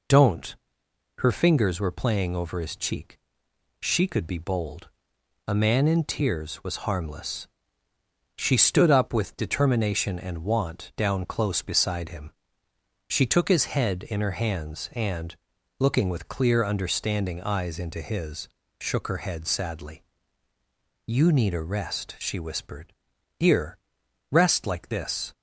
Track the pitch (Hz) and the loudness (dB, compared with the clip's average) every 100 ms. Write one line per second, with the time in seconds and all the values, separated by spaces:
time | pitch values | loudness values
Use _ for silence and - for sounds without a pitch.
0 | _ 139 131 85 - - _ _ _ _ | _ 6 6 4 -10 -18 _ _ _ _
1 | _ - 127 - 175 147 101 87 98 - | _ 0 0 4 4 4 2 0 -4 -2
2 | 123 104 90 87 87 90 80 - - 82 | 0 0 0 -2 -4 -4 -6 -6 -6 -6
3 | - - _ _ _ _ _ _ - - | -8 -20 _ _ _ _ _ _ -4 0
4 | 185 - 82 85 90 92 78 65 - _ | 0 0 -2 -6 -2 -4 -4 -8 -16 _
5 | _ _ _ _ - 104 107 123 151 165 | _ _ _ _ -2 2 4 4 4 2
6 | 151 - 139 82 78 - 95 - - 95 | 0 -2 0 0 -6 -8 -8 -6 -2 -2
7 | 80 73 - - - _ _ _ _ _ | -4 -8 -10 -10 -14 _ _ _ _ _
8 | _ _ _ - - 127 - 165 165 139 | _ _ _ -8 0 4 4 6 6 6
9 | 123 117 98 - 104 - 143 120 107 104 | 4 0 -2 -4 -4 2 2 4 2 0
10 | - 92 90 82 85 113 85 82 - - | -2 -4 -4 -4 0 0 -2 -8 -12 -2
11 | 104 98 90 - 107 85 - 87 - 87 | 0 0 -2 0 0 0 -2 -2 0 -2
12 | 85 78 73 _ _ _ _ _ _ _ | -6 -8 -14 _ _ _ _ _ _ _
13 | _ - 131 175 170 175 - 143 113 92 | _ 0 2 2 4 2 2 0 0 0
14 | - 104 104 92 113 92 78 76 - 123 | -4 -2 -2 0 -2 -2 -4 -8 -10 -4
15 | 107 87 85 - _ _ _ _ 139 135 | -2 -2 -6 -12 _ _ _ _ 2 2
16 | 95 87 - - 123 117 101 101 92 - | 0 -2 -6 0 2 2 2 0 -2 -2
17 | 107 107 95 85 101 101 90 80 85 85 | -2 0 -2 -4 -2 -2 -2 -4 -6 -6
18 | - 104 80 73 - _ _ _ - 120 | -4 -4 -4 -8 -12 _ _ _ -4 -4
19 | - 92 - 82 80 - 87 80 69 - | -2 -4 -4 -6 -4 -2 -4 -6 -10 -14
20 | _ _ _ _ _ _ _ _ _ _ | _ _ _ _ _ _ _ _ _ _
21 | - 117 170 147 107 85 80 101 92 - | -4 4 6 6 4 0 -2 -4 -4 -8
22 | - - - 95 80 - - 73 85 _ | -10 -10 -6 -6 -6 -8 -10 -14 -14 _
23 | _ _ _ _ 175 107 80 - _ _ | _ _ _ _ 4 4 0 -12 _ _
24 | _ _ _ 147 180 - 101 90 - 107 | _ _ _ 4 4 2 -2 -4 -2 -6
25 | - - - _ | -4 -8 -10 _